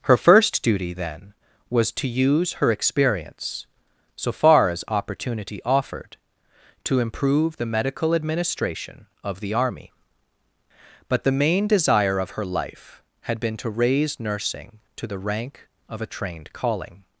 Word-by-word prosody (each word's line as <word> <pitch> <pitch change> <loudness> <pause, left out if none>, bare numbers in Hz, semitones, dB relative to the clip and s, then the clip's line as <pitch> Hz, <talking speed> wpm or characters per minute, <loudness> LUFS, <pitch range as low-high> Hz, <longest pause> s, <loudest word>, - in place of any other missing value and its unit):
Her 130 -2 +7
first 210 - +7
duty, 95 -6 0
then, 90 +3 -8 0.4
was 120 -2 +2
to - - -2
use 135 +8 +2
her - - +2
experience, 115 - -1 0.5
so - - -3
far 155 - +6
as 85 0 -4
opportunity 105 -1 -4
offered, 135 +3 -2 0.7
to 130 - +2
improve 140 +7 0
the 120 - -3
medical 135 +9 0
administration 165 +2 -3 0.2
of 100 -2 -6
the 105 0 -4
Army. 125 +2 -2 1.2
But - - 0
the 135 - +3
main 160 +9 +2
desire 105 - +3
of 95 +1 -3
her 110 - -5
life 90 -1 -7 0.2
had 115 -1 -4
been 110 -2 -3
to 115 - -5
raise 130 +7 +1
nursing 110 +1 -5 0.2
to - - -7
the 100 -4 -7
rank 105 +7 -6 0.2
of 110 -1 -9
a 110 - -5
trained 85 -7 -8
calling. 95 +3 -5
115 Hz, 145 wpm, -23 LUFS, 100-140 Hz, 1.2 s, Her